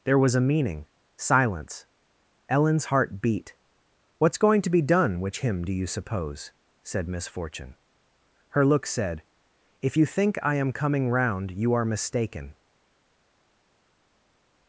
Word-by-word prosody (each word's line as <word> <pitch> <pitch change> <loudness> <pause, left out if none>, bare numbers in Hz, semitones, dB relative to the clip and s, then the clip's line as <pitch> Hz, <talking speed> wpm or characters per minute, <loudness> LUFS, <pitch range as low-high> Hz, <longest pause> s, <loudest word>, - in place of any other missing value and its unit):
There 135 +1 +4
was 135 -2 +4
a 125 - +4
meaning 125 - 0 0.3
silence. 115 - +1 0.6
Ellen's 150 +3 +3
heart 130 -8 0
beat. 110 -6 -2 0.6
"What's 160 +2 +3
going 215 -1 +5
to 185 - -1
be 175 -1 +4
done 165 - +3
which 95 +1 -5
him, 105 -10 -2
do 95 - -5
you 95 0 -3
suppose?" 75 -4 -6 0.3
said - - -5
Miss 90 -1 -6
Fortune. 80 -7 -10 0.7
Her 140 -1 +3
look 145 0 +3
said, 85 -5 -3 0.6
"If 135 +3 -2
you 155 -1 +6
think 200 +5 0
I 145 0 +1
am 135 -2 0
coming 140 -1 0
round, 110 -7 0
you 115 +6 0
are 120 -1 +2
mistaken." 110 - -4
125 Hz, 140 wpm, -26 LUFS, 95-145 Hz, 0.7 s, you